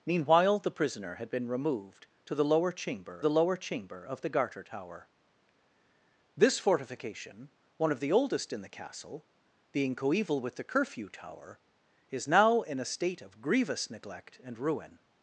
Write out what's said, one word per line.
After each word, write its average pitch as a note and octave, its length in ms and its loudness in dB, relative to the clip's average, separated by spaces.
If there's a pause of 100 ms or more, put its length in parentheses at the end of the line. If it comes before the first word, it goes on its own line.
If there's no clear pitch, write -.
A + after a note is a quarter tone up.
Meanwhile, E3+ 540 6
the F3 120 -2
prisoner G2 440 -2
had A2+ 140 -8
been B2 180 -2
removed B2 600 -2 (180)
to D#3 100 -4
the D3 100 4
lower D#3+ 260 4
chamber F#2 500 -8
the D3+ 100 4
lower E3+ 260 4
chamber F#2+ 480 -8
of C3+ 180 -8
the D#3+ 80 -4
Garter A#2 340 0
Tower. F2 440 -12 (1300)
This A3+ 240 4
fortification, B2+ 920 -4 (280)
one D#3+ 140 0
of B2 80 -2
the C#3 120 0
oldest A#3 400 2
in A2 100 -6
the F2+ 80 -14
castle, - 560 -14 (460)
being C3+ 240 0
coeval D3+ 460 0
with B2 140 -6
the - 80 -10
Curfew B2+ 440 -2
Tower, C3+ 520 -16 (500)
is C3+ 180 -6
now G#3+ 340 6
in C#3 180 -6
a B2 60 -4
state - 360 -4
of G2 200 -20
grievous F3 480 0
neglect G2+ 540 -14
and A#2+ 140 -12
ruin. A2+ 420 -4 (240)